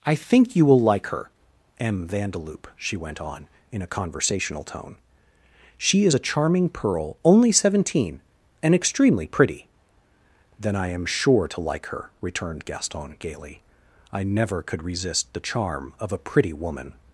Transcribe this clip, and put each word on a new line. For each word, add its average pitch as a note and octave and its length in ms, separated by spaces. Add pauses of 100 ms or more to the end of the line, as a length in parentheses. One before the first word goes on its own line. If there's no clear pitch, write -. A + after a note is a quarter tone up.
I D#3 120
think A#3+ 400
you E3 100
will C3+ 160
like G#2 260
her, - 220 (500)
M. G2+ 280
Vandeloup,' F2+ 580 (100)
she - 220
went D#2 240
on, D2+ 260 (240)
in G2 120
a F2 100
conversational F2+ 680
tone; - 320 (800)
'she G3+ 280
is D#3+ 100
a B2 120
charming E3+ 440
pearl E2 520
only A3 300
seventeen, F3 720 (400)
and D#3+ 120
extremely F3+ 540
pretty.' - 400 (920)
'Then G#2 160
I F#2 140
am F2+ 160
sure G2+ 440
to - 120
like D2+ 280
her,' - 240 (100)
returned F2 420
Gaston, D2+ 560
gaily; D2 420 (520)
'I G2 100
never G2+ 380
could D#2+ 220
resist F2+ 500
the - 100
charm D2+ 560
of G#2 140
a F2+ 100
pretty G2+ 300
woman. D2 400 (200)